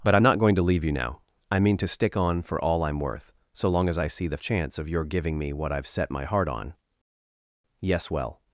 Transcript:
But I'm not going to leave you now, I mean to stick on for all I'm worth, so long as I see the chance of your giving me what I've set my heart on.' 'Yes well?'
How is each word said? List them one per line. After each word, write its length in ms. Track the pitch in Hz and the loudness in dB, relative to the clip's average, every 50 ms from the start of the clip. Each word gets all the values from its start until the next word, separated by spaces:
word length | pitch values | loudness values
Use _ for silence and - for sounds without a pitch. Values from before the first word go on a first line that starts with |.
| - | 4
But 120 | 107 98 | 4 6
I'm 80 | 101 | 6
not 180 | 110 131 95 101 | 6 6 4 6
going 160 | 110 107 98 | 4 4 4
to 60 | 92 | 4
leave 240 | 87 90 90 85 76 | 4 4 2 2 2
you 60 | 80 | 0
now, 280 | 71 67 62 60 65 - _ _ _ _ _ _ | 0 -2 -4 -6 -8 -12 _ _ _ _ _ _
I 80 | 98 95 | 2 4
mean 180 | 98 104 101 | 4 4 4
to 100 | 92 104 | 2 0
stick 280 | 90 - - 113 104 - | -4 -2 -2 -2 0 2
on 260 | 101 90 87 85 85 | 0 0 2 0 -2
for 220 | 85 - 85 - - | -4 -4 -4 -2 0
all 200 | 82 82 82 80 | 0 2 2 0
I'm 160 | 76 73 73 | 0 -2 -2
worth, 340 | 71 67 53 - - _ _ _ _ _ | -4 -4 -6 -8 -14 _ _ _ _ _
so 180 | _ - - 95 | _ -2 0 2
long 200 | 87 87 90 90 | 2 2 2 2
as 80 | 82 | 0
I 100 | 82 80 | 0 -2
see 200 | 78 - - 92 | -4 -4 -4 -4
the 100 | 80 71 - | -4 -4 -6
chance 400 | - - 117 95 78 64 - - | -4 -2 -2 -2 -2 -4 -6 -8
of 100 | 78 78 | -6 -2
your 160 | 82 82 80 | -2 -2 -2
giving 320 | 76 82 90 78 80 78 | -2 -2 -2 -2 -2 -2
me 160 | 76 76 71 | -2 -4 -4
what 200 | 71 73 78 73 | -4 -4 -4 -4
I've 140 | 71 71 69 | -4 -4 -6
set 240 | - - 98 80 - | -6 -4 -4 -4 -4
my 140 | 71 69 69 | -4 -8 -6
heart 240 | 85 104 101 90 78 | -2 -2 -2 0 -2
on.' 240 | 64 55 52 60 - _ _ _ _ _ _ _ _ _ _ _ _ _ _ _ _ _ _ _ _ _ | -4 -6 -8 -12 -14 _ _ _ _ _ _ _ _ _ _ _ _ _ _ _ _ _ _ _ _ _
'Yes 300 | - 92 92 117 - - | -2 -2 -2 -2 -2 -4
well?' 320 | 82 73 64 57 - _ _ _ | -4 -4 -4 -6 -10 _ _ _